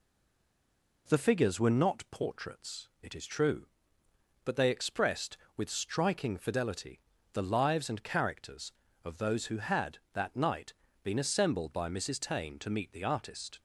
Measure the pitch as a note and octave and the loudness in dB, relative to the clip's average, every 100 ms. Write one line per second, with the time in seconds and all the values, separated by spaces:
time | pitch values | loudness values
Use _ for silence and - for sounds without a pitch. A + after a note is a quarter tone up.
0 | _ _ _ _ _ _ _ _ _ _ | _ _ _ _ _ _ _ _ _ _
1 | - D3+ - G#3 A2 F#2+ A#2 A#2 F#3 - | 2 4 6 6 4 6 4 6 4 2
2 | - - - - - - - - - _ | -12 -6 -6 -4 -12 -10 -12 -12 -14 _
3 | E2+ D#2+ - - D3+ E2+ - _ _ _ | -12 -12 -8 2 2 2 -6 _ _ _
4 | _ _ _ _ - B2+ B2+ B2 - - | _ _ _ _ -4 4 4 2 -4 2
5 | D#3+ F2 - - - - G#2+ - - - | 2 0 -8 -12 -12 -6 -4 -4 -4 2
6 | F3+ F#3 B2 F#2 - B2 A#2 F2+ - - | 2 2 -2 -2 -2 0 -2 -4 -10 -16
7 | _ _ _ G#2+ F#2+ A2+ C#3 D#3+ C3+ A2 | _ _ _ -4 2 4 4 2 -2 -6
8 | - E3+ A2+ - - C#2 - _ _ _ | -2 2 2 -2 -14 -12 -14 _ _ _
9 | E2+ E2 G#2+ A2+ - A2 A2+ F#3 D#2 - | -10 -2 0 0 0 -4 0 0 0 -8
10 | _ F#2+ F#2+ A#2 D#3 E2+ - - _ _ | _ -4 -4 0 0 0 -8 -20 _ _
11 | G2+ A2+ C3+ - F#3+ F#2 D#2+ F#2 E2+ F#2 | -2 -2 0 2 4 2 -2 -2 -2 -2
12 | A#2 C3+ - C#3+ D#2+ C#2+ A2 G#2+ F2 F#2 | -4 -4 -4 -4 -4 -8 -4 -4 -4 -4
13 | G2+ D3 - - - - | -2 -2 -4 -12 -12 -12